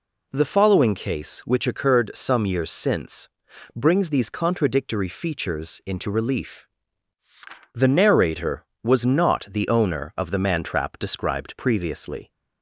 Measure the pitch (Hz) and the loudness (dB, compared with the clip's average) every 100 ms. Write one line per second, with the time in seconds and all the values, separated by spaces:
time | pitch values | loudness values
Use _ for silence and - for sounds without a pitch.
0 | _ _ _ 135 147 202 214 190 120 98 | _ _ _ -2 0 4 6 6 4 0
1 | 101 80 76 - - 123 123 - 139 123 | -4 -4 -4 -6 -2 0 0 -2 2 2
2 | 110 - - 123 101 87 80 - 139 90 | 2 -4 0 0 2 0 -2 -2 -2 -2
3 | 64 - - _ _ - - 120 135 185 | -4 -8 -8 _ _ -20 -16 0 2 4
4 | 175 143 113 - 170 180 139 131 - 107 | 2 0 -2 -2 -2 0 0 0 -2 -4
5 | 92 - - - 98 78 80 - - 92 | -4 -4 -8 -6 -4 -4 -6 -10 -6 -4
6 | - 107 117 127 - - _ _ _ _ | -2 -2 0 -2 -4 -16 _ _ _ _
7 | _ _ _ - - - _ 117 131 147 | _ _ _ -20 -20 -20 _ 0 2 4
8 | 208 147 87 78 82 71 _ _ 113 127 | 4 4 2 0 -4 -6 _ _ 2 2
9 | 120 143 170 - - 98 104 117 101 78 | 4 2 2 2 -2 -4 0 2 2 0
10 | 73 - 85 95 98 85 80 78 69 - | -6 -6 -2 0 0 0 -2 -2 -4 -6
11 | 101 - 82 69 69 - 127 107 85 73 | -6 -4 -2 -4 -8 -4 -2 0 -2 -6
12 | - 69 - _ _ _ | -8 -10 -12 _ _ _